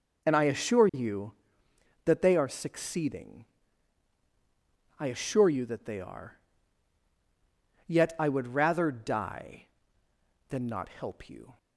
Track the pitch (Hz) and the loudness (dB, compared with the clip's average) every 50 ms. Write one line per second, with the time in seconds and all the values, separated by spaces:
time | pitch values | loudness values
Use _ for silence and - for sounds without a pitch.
0 | _ _ _ _ _ 160 156 151 147 147 139 - - - 240 247 226 196 - 131 | _ _ _ _ _ 4 4 6 4 4 2 0 0 2 6 6 6 6 4 -2
1 | 120 110 101 98 101 107 - _ _ _ _ _ _ _ _ _ _ _ _ _ | -4 -4 -4 -6 -8 -10 -14 _ _ _ _ _ _ _ _ _ _ _ _ _
2 | _ 165 160 156 - 185 185 165 139 123 - - - 139 - - - - - 180 | _ 0 2 4 4 4 4 4 2 -2 -6 -8 -10 -10 -10 -10 -12 -6 -4 -4
3 | 160 135 - 87 55 50 50 - 113 _ _ _ _ _ _ _ _ _ _ _ | -4 -4 -4 -6 -16 -18 -20 -20 -20 _ _ _ _ _ _ _ _ _ _ _
4 | _ _ _ _ _ _ _ _ _ _ _ _ _ _ _ _ _ _ _ - | _ _ _ _ _ _ _ _ _ _ _ _ _ _ _ _ _ _ _ -8
5 | 151 135 120 - - - - 214 208 180 147 127 123 113 117 107 _ - 107 95 | -6 -6 -6 -6 -8 0 4 6 6 6 4 0 -4 -6 -8 -10 _ -8 -8 -8
6 | 90 - 50 - - - - _ _ _ _ _ _ _ _ _ _ _ _ _ | -8 -10 -14 -16 -16 -18 -20 _ _ _ _ _ _ _ _ _ _ _ _ _
7 | _ _ _ _ _ _ _ _ _ _ _ _ _ _ _ _ _ - 165 165 | _ _ _ _ _ _ _ _ _ _ _ _ _ _ _ _ _ 0 4 4
8 | 160 160 - - 156 147 135 139 123 120 123 143 147 160 170 170 170 156 131 113 | 4 4 2 -2 0 0 0 0 -4 -2 0 2 2 2 2 2 0 -2 -2 -4
9 | 110 - 123 107 98 - - - - - - - - _ _ _ _ _ _ _ | -4 -2 -2 -2 -2 -6 -8 -12 -14 -16 -18 -20 -20 _ _ _ _ _ _ _
10 | _ _ _ _ _ _ _ _ _ _ 143 131 123 120 113 95 - - - - | _ _ _ _ _ _ _ _ _ _ -6 -6 -4 -4 -6 -6 -8 -10 -10 -10
11 | - 104 90 _ - - - 55 - - - _ _ _ _ | -10 -10 -10 _ -18 -20 -18 -18 -18 -20 -20 _ _ _ _